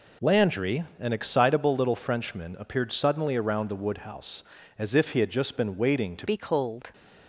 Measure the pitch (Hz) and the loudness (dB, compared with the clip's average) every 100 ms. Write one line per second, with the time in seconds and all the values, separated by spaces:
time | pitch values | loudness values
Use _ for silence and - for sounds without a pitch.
0 | - - 135 202 196 113 92 127 165 - | -20 -4 2 4 4 2 -2 -2 -6 -6
1 | 120 113 - 131 123 151 147 131 127 117 | -4 -2 0 4 6 4 2 2 2 0
2 | - 120 113 98 82 92 104 131 120 - | -2 -2 -4 -8 -10 -10 -6 -4 -2 0
3 | 143 147 151 127 107 107 107 98 104 101 | 0 2 0 0 0 0 -2 -2 -4 -4
4 | - 69 - - - - - - 107 135 | -10 -12 -12 -12 -14 -20 -20 -8 2 2
5 | 151 127 101 113 139 - 107 95 123 139 | 4 2 2 2 -2 -2 -4 0 2 2
6 | 98 85 - 214 - 156 123 117 - - | -2 -4 -4 -4 0 -2 -2 -8 -16 -20
7 | - - | -20 -20